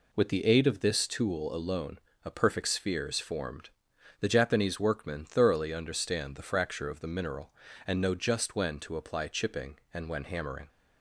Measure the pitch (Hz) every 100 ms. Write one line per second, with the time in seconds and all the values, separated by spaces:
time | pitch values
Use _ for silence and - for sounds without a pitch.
0 | _ - 98 95 110 123 135 104 104 -
1 | - - 110 82 76 80 85 92 71 -
2 | _ _ 95 - 110 - - - 101 82
3 | 71 - - 80 64 65 - _ _ _
4 | - _ 101 117 117 113 98 87 107 107
5 | - 76 80 - 120 80 78 80 80 80
6 | - 87 71 67 - 95 90 - 73 76
7 | 80 87 85 69 - _ - - - 92
8 | 95 90 - 117 - 110 87 76 - 80
9 | - 80 76 - 110 73 65 - _ 85
10 | 80 78 - 87 73 69 76 _ _ _